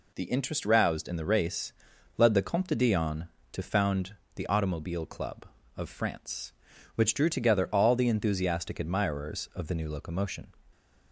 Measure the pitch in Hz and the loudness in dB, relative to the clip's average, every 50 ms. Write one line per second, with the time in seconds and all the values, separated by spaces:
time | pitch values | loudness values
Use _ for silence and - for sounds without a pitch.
0 | _ _ _ 92 92 85 120 139 135 - - - - 101 110 113 101 87 80 78 | _ _ _ -8 -4 -2 -2 -2 -2 -4 -6 -4 2 4 4 6 6 4 2 0
1 | - - 87 82 78 82 107 107 85 85 - - - - _ _ - - - - | -4 -4 -4 -4 0 2 2 2 2 0 -4 -6 -10 -12 _ _ -20 -20 -20 -20
2 | _ _ _ - 113 120 107 101 95 - - 180 185 - 151 113 123 120 98 85 | _ _ _ 4 4 6 6 4 2 2 -2 -2 0 -2 0 2 2 2 4 2
3 | 80 78 78 80 85 - _ _ - _ - - - - - 107 101 101 98 95 | 2 0 -2 -4 -8 -10 _ _ -20 _ -8 -8 -8 0 2 2 2 2 2 0
4 | 92 92 - - _ _ _ - 92 - 95 107 104 95 90 82 76 - 85 85 | -2 -4 -10 -20 _ _ _ -8 -2 0 0 2 2 0 -2 -2 -4 -4 -4 -4
5 | 80 - - - 76 60 - - - - - - _ - _ - 87 - - - | -6 -6 -6 -8 -8 -8 -8 -12 -18 -20 -20 -20 _ -16 _ -10 -10 -10 -6 -6
6 | 113 101 - - _ - - - - - _ _ _ _ - - - - _ - | -6 -6 -6 -8 _ -14 -12 -12 -12 -16 _ _ _ _ -20 -20 -20 -10 _ 0
7 | 113 110 - - 143 170 - 143 117 117 107 92 92 - - 101 104 117 127 120 | 0 0 2 0 0 0 0 2 2 4 4 4 2 2 2 4 4 4 4 4
8 | 127 120 110 107 110 107 101 92 92 87 85 85 - - - - 80 80 87 101 | 2 2 2 2 2 0 0 2 2 0 0 -2 -4 -6 -6 -6 -4 -2 0 0
9 | 104 85 73 73 73 78 85 - - - _ - 82 78 87 82 80 78 76 73 | 0 0 -2 -4 -6 -6 -8 -8 -10 -10 _ -8 -4 -2 -2 -2 -2 -4 -4 -6
10 | - - 85 90 101 98 - - - - - _ _ - _ _ _ _ _ _ | -6 -4 -2 -2 -2 -2 -4 -10 -12 -16 -20 _ _ -20 _ _ _ _ _ _
11 | _ _ | _ _